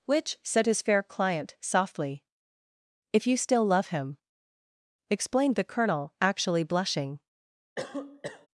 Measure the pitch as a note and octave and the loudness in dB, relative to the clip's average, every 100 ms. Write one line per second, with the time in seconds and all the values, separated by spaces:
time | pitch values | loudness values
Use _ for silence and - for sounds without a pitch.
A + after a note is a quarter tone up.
0 | - D4+ - - - A3+ A3 G#3+ - G3+ | 2 0 0 -8 -2 2 2 2 2 0
1 | - - F#3+ E3 - - - F#3+ F#3 - | 0 -2 0 0 -6 -10 0 0 0 -4
2 | C#3+ C#3 _ _ _ _ _ _ _ _ | -6 -6 _ _ _ _ _ _ _ _
3 | _ G#3+ B3 B3+ - A#3+ G#3+ F#3 - D#3 | _ 0 2 0 2 2 4 2 2 -4
4 | C3+ C#3+ _ _ _ _ _ _ _ _ | -6 -10 _ _ _ _ _ _ _ _
5 | _ G#3 - B3+ C#4 G3+ F#3+ - A3+ D3+ | _ -4 0 2 2 2 -2 0 0 0
6 | C#3+ _ F#3+ G3 - E3+ D#3+ F3 F#3+ E3 | -4 _ 0 0 0 0 0 -2 -2 -4
7 | C#3 C#3+ _ _ _ _ _ - - C#4 | -6 -10 _ _ _ _ _ -10 -8 -10
8 | - - - - _ | -12 -12 -12 -14 _